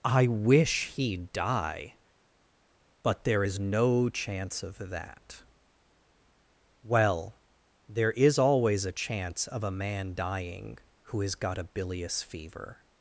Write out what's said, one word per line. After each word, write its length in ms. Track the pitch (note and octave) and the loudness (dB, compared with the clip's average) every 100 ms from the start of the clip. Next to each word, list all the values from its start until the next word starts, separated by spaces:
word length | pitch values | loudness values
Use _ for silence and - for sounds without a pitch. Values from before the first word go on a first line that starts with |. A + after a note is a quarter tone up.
"I 240 | B2 B2+ B2 | 4 4 4
wish 640 | A2 G#2+ C#3 D#3 - - | 2 6 6 6 -2 -4
he'd 400 | - B2+ F2+ F2+ | -4 -2 -4 -6
die! 640 | - F2+ B2 D#2+ D#2+ - _ _ _ _ _ _ _ _ _ _ _ | -4 -2 -2 -2 -6 -12 _ _ _ _ _ _ _ _ _ _ _
But 200 | A2+ G2+ | -4 -2
there 200 | - G#2+ | 0 2
is 180 | G2+ G2 | 0 -2
no 500 | G2 G#2 B2 B2 B2 | 0 2 4 4 2
chance 540 | - - F#2+ G2 - | -2 -6 -6 -6 -8
of 140 | F#2+ G2+ | -10 -10
that." 680 | F#2+ F2+ - - - - - _ _ _ _ _ _ _ _ _ _ _ _ _ | -10 -8 -10 -18 -20 -20 -20 _ _ _ _ _ _ _ _ _ _ _ _ _
"Well, 520 | A2 A#2 G#2+ E2+ F#2+ - _ _ _ _ - | 2 4 6 2 -4 -12 _ _ _ _ -8
there 240 | A2 A2 | 0 0
is 260 | A#2 C#3+ C#3+ | 6 6 6
always 480 | C3 C3+ A2+ G#2 | 4 4 4 2
a 60 | G2+ | -2
chance 560 | - - A2 F2+ - - | -6 -6 -4 -4 -6 -6
of 160 | B2+ | -4
a 80 | G#2 | -4
man 440 | F#2 G2 G2+ F#2+ | -4 -4 -4 -6
dying 640 | F2+ F2+ F#2+ F2 F#2+ G#2+ - _ _ | -6 -4 -4 -6 -10 -12 -14 _ _
who 180 | - A2 | -8 -4
has 140 | G2 - | -4 -2
got 220 | F#2+ F#2 | -4 -4
a 60 | |
bilious 580 | F2 - F#2 F2+ E2+ - | -6 -6 -6 -6 -6 -6
fever." 580 | - E2+ D#2+ - - - _ _ | -8 -12 -12 -12 -14 -16 _ _